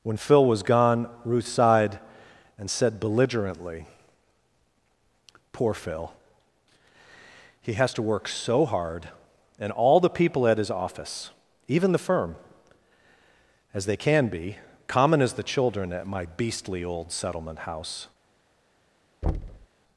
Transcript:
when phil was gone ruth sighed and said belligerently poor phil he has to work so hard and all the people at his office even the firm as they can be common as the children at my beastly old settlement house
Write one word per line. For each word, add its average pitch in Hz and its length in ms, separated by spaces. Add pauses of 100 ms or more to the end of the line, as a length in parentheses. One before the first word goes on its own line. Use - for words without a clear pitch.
when 110 140
phil 143 280
was 110 180
gone 117 440 (180)
ruth 117 220
sighed 110 520 (580)
and 98 120
said 110 300
belligerently 98 840 (1700)
poor 113 220
phil 82 400 (1500)
he - 140
has 123 200
to 120 100
work 107 240
so 127 380
hard 85 440 (500)
and 104 120
all 131 280
the 180 100
people 160 380
at 110 120
his 101 100
office - 640 (380)
even 175 240
the 165 60
firm 101 360 (1400)
as 95 120
they 104 100
can 147 320
be 92 300 (300)
common 143 340
as 123 120
the 104 100
children 101 500
at 90 120
my 95 200
beastly 92 580
old 85 300
settlement 80 460
house - 500 (1900)